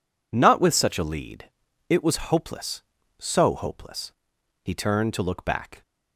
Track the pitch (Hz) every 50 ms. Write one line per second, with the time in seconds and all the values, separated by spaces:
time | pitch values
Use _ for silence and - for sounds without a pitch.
0 | _ _ _ _ _ _ - 113 147 220 254 - 175 175 - - - 113 - -
1 | 82 76 80 76 - - 107 - - _ _ _ _ _ _ _ _ _ 165 175
2 | - 160 143 - - - 160 165 - - - - - - - - _ _ _ _
3 | _ _ _ _ - - - 180 160 110 - - - 80 - - - - - -
4 | - - _ _ _ _ _ _ _ _ _ _ _ - 87 - - 107 104 104
5 | 110 113 104 - 98 87 90 - - - - - - - - - _ _ _ _
6 | _ _ _